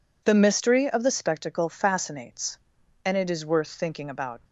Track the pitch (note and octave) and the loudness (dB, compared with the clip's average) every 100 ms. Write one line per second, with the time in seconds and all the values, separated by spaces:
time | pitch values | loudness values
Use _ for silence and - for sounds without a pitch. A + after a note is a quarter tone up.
0 | _ _ - G#3+ G3+ G3+ A#3+ B3+ C#4 A#3 | _ _ 2 6 6 4 2 2 2 0
1 | B3+ - - D#3 E3 - E3 - G3+ F#3 | 0 0 -4 -4 -6 -4 -4 0 0 0
2 | - C#3+ A#2+ - - - _ _ _ _ | -4 -10 -14 -10 -12 -12 _ _ _ _
3 | F#3+ F#3+ F3+ E3 D#3 D#3+ D3+ - E3+ D3+ | -2 -2 -2 -4 0 0 0 -6 -8 -6
4 | D3 C3+ C3 A#2 _ | -10 -8 -10 -10 _